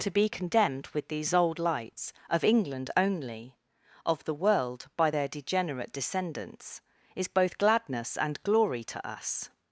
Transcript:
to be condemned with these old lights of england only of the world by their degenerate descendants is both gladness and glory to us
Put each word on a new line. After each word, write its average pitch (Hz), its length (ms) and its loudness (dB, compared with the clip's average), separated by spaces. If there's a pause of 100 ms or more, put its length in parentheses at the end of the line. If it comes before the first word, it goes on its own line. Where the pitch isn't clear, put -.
to 202 80 -2
be 208 200 4
condemned 170 640 0
with 151 160 -2
these 151 240 -2
old 170 260 4
lights 147 540 -4 (160)
of 165 160 2
england 147 500 2
only 131 640 0 (480)
of 156 180 0
the 160 100 -2
world 147 640 0
by 160 160 4
their 143 180 0
degenerate 151 640 -4
descendants 143 920 -6 (340)
is 180 120 -4
both 185 300 2
gladness 202 580 0
and 151 280 -2
glory 196 400 2
to - 200 -10
us - 460 -8 (220)